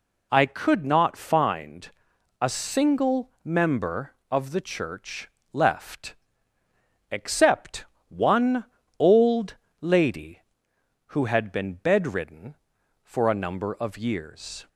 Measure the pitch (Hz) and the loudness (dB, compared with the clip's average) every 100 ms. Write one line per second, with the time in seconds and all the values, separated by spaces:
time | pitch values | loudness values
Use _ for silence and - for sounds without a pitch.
0 | _ _ _ 135 139 - - 285 135 156 | _ _ _ 2 2 -2 0 0 2 2
1 | 170 - - 160 131 85 76 80 - _ | 2 -2 0 2 2 -2 -10 -18 -20 _
2 | _ _ _ _ 127 - - - 294 277 | _ _ _ _ -4 -4 -4 0 0 2
3 | 262 262 247 _ 156 170 170 127 90 87 | 0 -2 -6 _ -4 0 0 0 -2 -6
4 | 143 _ _ 135 135 175 - - 82 92 | -10 _ _ -4 -4 -10 -8 -10 -10 -10
5 | - - - _ _ 139 143 80 - - | -14 -16 -16 _ _ 2 2 2 -12 -18
6 | - - _ _ _ _ _ _ _ _ | -18 -20 _ _ _ _ _ _ _ _
7 | _ 104 - - 311 190 - - - _ | _ -10 -6 4 4 4 -4 -18 -18 _
8 | _ 170 120 220 247 254 - _ _ _ | _ 0 2 4 2 -2 -6 _ _ _
9 | 165 220 233 233 196 - _ _ 165 180 | 6 6 6 2 -4 -12 _ _ 2 2
10 | 147 80 78 87 _ _ _ _ _ _ | 2 -2 -16 -20 _ _ _ _ _ _
11 | _ 147 117 117 107 101 95 90 165 202 | _ -4 0 0 0 -6 -6 -4 0 0
12 | 160 95 80 80 104 - _ _ _ _ | 0 -6 -8 -14 -20 -20 _ _ _ _
13 | _ - 113 104 90 92 101 - 117 101 | _ 0 0 0 -4 -4 -6 -6 -8 -6
14 | 117 98 78 - - - - | -6 -6 -8 -18 -16 -16 -18